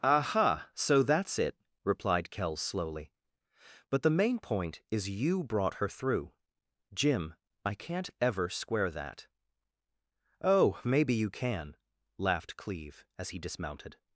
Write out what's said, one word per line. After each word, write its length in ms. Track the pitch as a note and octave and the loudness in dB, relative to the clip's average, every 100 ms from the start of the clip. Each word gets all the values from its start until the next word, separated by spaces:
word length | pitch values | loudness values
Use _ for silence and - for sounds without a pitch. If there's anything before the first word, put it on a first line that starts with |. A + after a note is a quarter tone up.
"Aha! 640 | C3 D3 C#3 A3 E3+ D#2 - | 4 4 4 2 2 2 -6
So 300 | - - C#3 | -8 4 4
that's 340 | C3 D#3 G3 - | 6 2 0 0
it," 180 | D2+ - _ _ | -2 -2 _ _
replied 480 | G2 G2 G#2 F2 F2 | -2 0 2 0 0
Kells, 300 | - F2 D#2 | -4 -4 -2
slowly. 500 | - G2 E2 D#2 D#2 _ _ _ _ _ - - _ | -4 -4 -4 -6 -10 _ _ _ _ _ -20 -20 _
"But 120 | C3+ | 0
the 80 | D#3+ | 2
main 300 | D#3+ A3 A#3+ | 4 2 0
point 420 | - G2+ E2+ - _ | -2 -2 -2 -6 _
is 200 | A2 G2 | -4 -2
you 340 | G2 C#3+ F#3+ | -2 0 0
brought 320 | C3+ G#2+ F#2+ | 0 0 0
her 120 | - G2+ | 0 -4
through. 460 | - C3 G#2+ C#2+ _ _ _ _ _ _ | -2 0 0 -2 _ _ _ _ _ _
Jim, 420 | G2+ D3 A#2 E2 - _ _ | 0 2 2 -2 -8 _ _
I 120 | G2+ | -6
can't 340 | G2+ - F3 F3+ _ | -6 -6 -6 -6 _
ever 300 | B2 F#2+ F2 | 0 0 -2
square 400 | - - A2 F#2+ | -4 -4 -2 0
that." 380 | D2+ C#2+ - - _ _ _ _ _ _ _ _ _ _ _ | -2 -10 -12 -20 _ _ _ _ _ _ _ _ _ _ _
"Oh, 380 | F#3 G3 B2+ - | 2 4 4 2
maybe 300 | A#2+ C#3 C3+ | 0 2 2
you 160 | A#2 G#2+ | 2 0
can," 480 | - B2 F#2 D2+ - _ _ _ - | -2 -4 -4 -8 -14 _ _ _ -2
laughed 400 | F#2+ E2+ - - | 0 0 -4 -12
Cleve, 480 | - F2+ D2+ - _ - | -8 -8 -8 -16 _ -10
as 120 | F2+ | -8
he 100 | F2 | -6
dismounted. 580 | D#2+ - D#2+ D2 - - _ | -8 -6 -6 -8 -14 -18 _